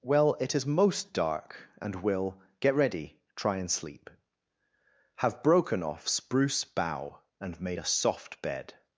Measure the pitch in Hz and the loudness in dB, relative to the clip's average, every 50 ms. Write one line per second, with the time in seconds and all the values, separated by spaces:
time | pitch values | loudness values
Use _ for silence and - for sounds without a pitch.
0 | - 123 143 147 151 151 - - 127 131 - 143 123 143 147 165 202 202 165 - | 0 4 4 6 6 4 2 0 -2 -2 -2 -2 0 0 2 4 4 4 4 0
1 | - - - 98 85 80 78 76 - - - - - _ _ - - 104 95 87 | -8 -4 -2 0 0 0 0 -2 -6 -12 -20 -20 -20 _ _ -8 -8 -6 -6 -2
2 | 92 104 98 95 95 95 95 - _ _ _ _ - 135 135 143 143 123 95 82 | -2 0 0 0 -2 -4 -4 -8 _ _ _ _ 0 0 2 4 2 2 0 -4
3 | 73 73 _ _ _ _ _ - - 107 98 95 92 87 - - - 76 73 - | -8 -10 _ _ _ _ _ -2 -2 -2 0 0 -2 -4 -4 -4 -6 -10 -12 -14
4 | _ - - _ _ _ _ _ _ _ _ _ _ _ _ _ _ _ _ _ | _ -20 -20 _ _ _ _ _ _ _ _ _ _ _ _ _ _ _ _ _
5 | _ _ _ - - 120 104 - - 147 170 180 156 - 117 95 85 78 76 78 | _ _ _ -2 -2 -2 -2 2 4 6 6 6 4 2 -2 -2 -2 -4 -6 -6
6 | - - - - _ _ 123 131 139 139 - - - _ _ 98 87 82 78 69 | -6 -4 -4 -4 _ _ 2 2 2 2 0 -4 -6 _ _ -2 -2 -2 -2 -6
7 | 71 71 - - _ _ _ _ 101 95 82 - 90 90 90 87 82 - - - | -8 -10 -12 -16 _ _ _ _ -8 -8 -6 -6 -4 -4 -4 -4 -4 -4 -4 0
8 | - 117 98 - - - - _ - 76 69 67 - - - _ _ _ _ | 0 0 0 -2 -10 -18 -16 _ -6 -6 -6 -6 -10 -14 -20 _ _ _ _